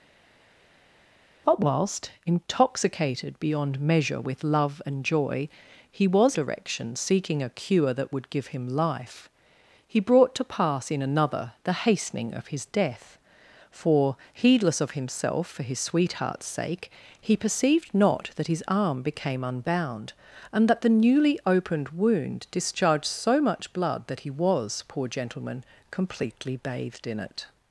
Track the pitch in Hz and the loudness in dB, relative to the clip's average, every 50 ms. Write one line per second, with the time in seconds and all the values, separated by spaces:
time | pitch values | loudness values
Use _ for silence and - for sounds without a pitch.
0 | _ _ _ _ _ _ _ _ _ _ _ _ _ _ _ _ _ _ _ _ | _ _ _ _ _ _ _ _ _ _ _ _ _ _ _ _ _ _ _ _
1 | _ _ _ _ _ _ _ _ _ 294 330 - - 143 131 139 185 208 - - | _ _ _ _ _ _ _ _ _ 2 2 4 2 0 2 2 -2 -2 -4 -10
2 | - - - _ _ 165 170 175 _ - - - 262 - - - - 151 - - | -12 -14 -18 _ _ 0 0 0 _ -6 2 2 2 2 4 -2 -4 -4 -2 -2
3 | 160 135 123 - - 143 139 _ - 151 151 147 143 139 135 135 147 151 165 160 | -2 -2 -2 -6 -8 -12 -10 _ -4 -4 -2 -2 -2 -4 -4 -2 0 2 4 2
4 | 139 135 143 131 - 131 131 - - 151 151 151 143 143 143 160 - 139 143 135 | 2 0 -4 -4 -4 -6 -6 -4 -2 0 2 2 0 0 -4 -8 -8 -8 -6 -6
5 | 127 - 165 156 139 127 127 131 143 151 - - - - - - _ _ _ - | -2 0 0 0 0 0 -2 -4 -6 -8 -12 -20 -20 -20 -20 -20 _ _ _ 0
6 | 196 190 180 196 226 269 - 165 143 - - - _ - - - 123 117 120 - | 0 4 6 6 4 4 4 0 -2 -2 -4 -8 _ -10 -8 -8 -8 -8 -8 -8
7 | - - 190 190 185 - 160 147 135 120 _ - - - 190 175 151 131 123 131 | 0 0 0 0 2 -2 -4 -2 -2 -6 _ -12 -2 2 2 4 4 2 0 -2
8 | 135 - - 135 123 _ - 143 127 - - 131 123 123 127 147 165 165 135 120 | -4 -4 -6 -8 -6 _ -6 -6 -6 -4 -8 -8 -6 -4 -2 0 0 0 -2 -4
9 | 123 - - - - - _ _ _ _ _ _ _ _ _ _ _ _ - 226 | -10 -14 -18 -20 -20 -20 _ _ _ _ _ _ _ _ _ _ _ _ -2 -2
10 | 190 - 247 262 254 254 - - 254 _ - - 190 156 143 131 - - 156 139 | 4 6 8 8 8 6 4 -6 -8 _ 0 0 0 0 0 -2 -4 -4 -4 -2
11 | 135 135 143 156 156 143 - 107 - 117 - _ _ 180 180 - - 233 208 - | -2 0 2 2 2 2 0 -6 -8 -8 -12 _ _ -4 -4 0 2 2 2 2
12 | - - - 117 113 113 - 120 - - 156 135 - _ - 208 190 139 113 - | 0 -8 -6 -6 -6 -6 -8 -10 -10 -8 -8 -8 -8 _ -2 0 0 0 -2 -10
13 | - - - _ _ _ _ _ _ - - - - _ - - - 170 156 143 | -18 -20 -20 _ _ _ _ _ _ -20 -20 -20 -20 _ -20 -4 2 4 4 4
14 | 139 135 127 _ - - _ - - 247 254 247 208 170 143 - 151 135 - 147 | 4 2 0 _ -14 -20 _ 2 4 6 6 6 4 2 2 0 -4 -4 -4 -8
15 | 131 123 - - - 127 - - 170 - - - 135 117 131 - - - - 170 | -8 -6 -6 -4 -2 -2 -2 -2 -4 -6 -8 -10 -8 -6 -6 -6 -6 -2 2 2
16 | 180 170 - - 131 - - - - - - - - - 170 - - - - - | 2 2 0 -4 -6 -6 -6 -8 -12 -10 -6 -6 -4 -6 -6 -8 -10 -20 -20 -20
17 | - - - _ - - 214 - - 214 - - - 269 302 330 - - - 196 | -20 -20 -20 _ 0 0 0 2 2 -4 0 2 2 4 4 2 0 0 2 4
18 | 208 185 - - - - - - - - 165 156 - - 185 202 208 175 135 127 | 4 4 4 0 -6 -12 -6 -6 -2 -2 -2 -4 -2 -2 0 0 0 0 -2 -2
19 | 127 151 - - - 143 131 131 131 127 127 127 123 175 175 175 165 135 117 107 | -4 -6 -6 -4 -4 -4 -4 -2 -4 -4 -6 -4 -2 -2 -2 0 -2 -4 -6 -8
20 | 107 - - _ - - - - - - - 214 226 226 226 - - 233 226 220 | -10 -14 -16 _ -20 -20 -20 -20 -18 -4 2 4 4 4 4 4 4 4 4 6
21 | 220 240 262 294 302 294 285 - _ 190 185 185 180 - 175 151 139 131 156 170 | 6 6 6 6 4 4 2 2 _ 2 2 2 2 0 -4 -4 -4 -6 -4 0
22 | 202 233 226 170 127 127 127 123 - _ - 180 - - - - 190 165 156 147 | 2 2 2 2 -2 -4 -6 -8 -12 _ -6 -4 -4 -4 -2 2 4 4 4 2
23 | - - - - - 226 247 294 302 226 170 - - - _ 180 180 156 127 120 | 0 -6 -8 -2 0 2 2 4 2 2 0 -2 -8 -10 _ -4 -2 -2 -2 -4
24 | 117 - 135 - - 147 135 143 170 185 190 139 113 104 - - - - - 151 | -6 -10 -10 -8 -8 -10 -4 -2 0 2 2 0 -2 -4 -8 -10 -12 -10 -6 -6
25 | 131 120 - 135 123 117 - 131 123 120 120 131 - _ - _ _ _ - - | -6 -4 -4 -6 -6 -6 -8 -10 -8 -8 -8 -10 -12 _ -20 _ _ _ -4 -4
26 | 190 185 - - 151 113 - _ - 131 131 123 - 139 123 131 127 123 - - | -4 -4 -4 -6 -6 -6 -6 _ -8 -8 -8 -6 -6 -8 -6 -6 -6 -8 -10 -10
27 | - 123 110 104 95 - _ - - - _ _ _ _ | -8 -8 -6 -6 -8 -10 _ -16 -18 -18 _ _ _ _